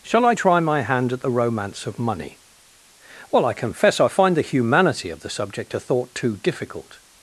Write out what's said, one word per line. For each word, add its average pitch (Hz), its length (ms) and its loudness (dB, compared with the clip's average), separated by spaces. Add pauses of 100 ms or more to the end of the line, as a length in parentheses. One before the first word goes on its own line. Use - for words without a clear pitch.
Shall 233 240 2
I 240 100 4
try 175 280 4
my 151 220 0
hand 123 280 0
at 127 100 -4
the 135 100 -2
romance 117 540 -2
of 110 140 -8
money? 101 400 -6 (920)
Well, 214 140 4
I 117 80 0
confess - 460 0
I 131 80 6
find 185 300 2
the 139 60 0
humanity 135 680 0
of 80 120 -10
the - 80 -14
subject 101 460 -8
a 107 60 -4
thought 127 340 -2
too 113 220 -4
difficult. - 640 -8 (240)